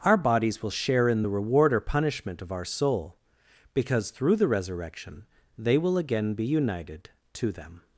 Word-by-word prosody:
Our 210 +4 +7
bodies 115 - +1
will 110 - -4
share 125 +3 +2
in 115 -2 +2
the 105 - 0
reward 120 +9 +4
or 110 - +3
punishment 145 - -3
of 95 - -12
our 90 -1 -6
soul, 115 - -2 0.6
because 125 -7 0
through 170 +12 +2
the 210 -2 +4
resurrection 90 - -5 0.3
they 120 +4 +3
will 180 +4 +1
again 110 -10 -1
be 110 - -3
united 105 - -2 0.2
to - - -3
them. 85 +2 -16
115 Hz, 175 wpm, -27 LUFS, 100-140 Hz, 0.6 s, Our